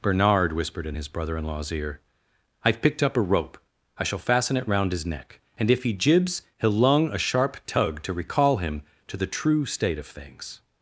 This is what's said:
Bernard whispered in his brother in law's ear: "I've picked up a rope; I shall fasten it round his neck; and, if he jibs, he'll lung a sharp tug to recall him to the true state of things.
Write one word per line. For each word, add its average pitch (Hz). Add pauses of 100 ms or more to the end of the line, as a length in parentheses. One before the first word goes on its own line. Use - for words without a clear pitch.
Bernard 95
whispered 80
in 73
his 76
brother 80
in 80
law's 78
ear: 76 (640)
"I've 113
picked 151
up 135
a 107
rope; 85 (400)
I 98
shall 101
fasten 123
it 127
round 98
his 82
neck; 80 (160)
and, 110
if 120
he 120
jibs, 170 (180)
he'll 110
lung 135
a 98
sharp 131 (100)
tug 82
to 95
recall 131
him 76 (260)
to -
the 92
true 156
state 87
of 76
things. - (220)